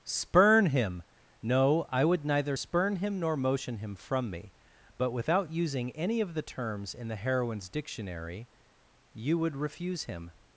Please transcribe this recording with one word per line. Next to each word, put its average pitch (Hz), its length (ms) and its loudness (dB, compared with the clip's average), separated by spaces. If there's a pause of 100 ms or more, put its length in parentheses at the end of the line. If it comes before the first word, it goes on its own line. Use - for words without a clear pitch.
"Spurn 208 640 6
him! 104 360 0 (400)
no 135 460 4
I 131 160 2
would 165 200 2
neither 143 320 0
spurn 185 440 -2
him, 196 220 -2
nor 160 160 0
motion 131 420 0
him 101 180 -6
from 127 340 -2
me; 87 240 -8 (420)
but 127 160 0
without 160 400 0
using 139 400 -2
any 208 280 -2
of 180 140 -4
the 156 100 -2
terms 104 500 -6
in 113 140 -8
the 113 80 -4
heroine's 117 520 -2
dictionary" 95 800 -6 (640)
"You 135 260 -2
would 160 160 -2
refuse 165 480 -6
him?" 85 280 -8 (240)